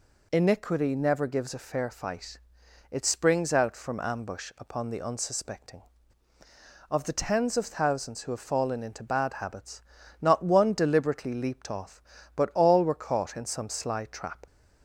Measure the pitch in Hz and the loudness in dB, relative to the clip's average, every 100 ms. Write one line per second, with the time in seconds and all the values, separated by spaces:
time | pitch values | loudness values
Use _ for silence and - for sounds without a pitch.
0 | _ _ _ 165 180 208 - 165 147 135 | _ _ _ 2 4 2 0 0 0 2
1 | 147 143 139 135 127 127 - 139 123 - | 0 2 0 -2 -4 -10 -6 -4 -4 -6
2 | 101 87 - - _ _ _ - _ 170 | -8 -8 -14 -18 _ _ _ -20 _ -4
3 | - - 165 170 160 147 120 - - 113 | -2 2 2 2 2 2 2 -2 -8 -6
4 | - 117 107 90 - - - 123 117 113 | -4 -6 -8 -10 -12 -18 -10 -8 -6 -6
5 | 117 120 - 120 - - - - _ _ | -6 -6 -6 -8 -8 -12 -14 -20 _ _
6 | _ _ _ _ - - - - - 151 | _ _ _ _ -20 -20 -20 -20 -4 -4
7 | 147 - - 214 240 240 208 - 151 139 | -2 -6 0 0 2 -2 -4 0 0 0
8 | - 117 - 120 - 135 131 123 113 - | -4 -10 -8 -8 -2 0 0 -2 -6 -12
9 | 117 131 135 - 95 98 - - _ - | -2 -2 -2 -4 -10 -10 -16 -20 _ -20
10 | - - 160 160 180 185 220 202 156 151 | -20 -2 4 4 8 6 6 4 4 4
11 | 143 139 131 120 131 127 - 101 - - | 2 -4 -6 -4 -4 -6 -8 -8 -10 -18
12 | _ - - - 139 - 170 180 165 147 | _ -20 -10 0 0 6 8 8 4 -2
13 | - 117 104 117 123 - 110 - 120 110 | 0 -2 0 -6 -8 -8 -6 -6 -4 -4
14 | 110 - 92 - - _ _ _ | -6 -10 -12 -12 -20 _ _ _